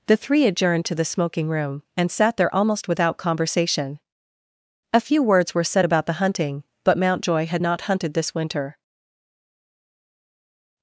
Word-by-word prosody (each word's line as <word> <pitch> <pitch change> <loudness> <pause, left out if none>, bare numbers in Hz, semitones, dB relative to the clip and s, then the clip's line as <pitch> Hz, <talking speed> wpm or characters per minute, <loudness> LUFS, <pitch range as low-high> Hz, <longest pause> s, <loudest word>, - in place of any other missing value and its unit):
The 215 - +6
three 285 +5 +2
adjourned 175 -5 +1
to 175 - -3
the 165 0 -1
smoking 165 -1 -2
room, 150 -3 -4
and 175 -1 0
sat 220 +5 +2
there 185 -3 +2
almost 210 +2 0
without 170 -1 0
conversation. 165 -4 -1 0.9
A 230 - +6
few 295 +6 +1
words 190 -8 +3
were 170 - +1
said 185 +2 +2
about 165 -3 +2
the 165 0 -3
hunting, 165 -8 -2 0.2
but 185 - +4
Mountjoy 175 -3 0
had 175 +1 -2
not 170 0 -1
hunted 190 -6 -2
this 165 +1 -2
winter. 150 -3 -5
170 Hz, 155 wpm, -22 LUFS, 160-190 Hz, 0.9 s, The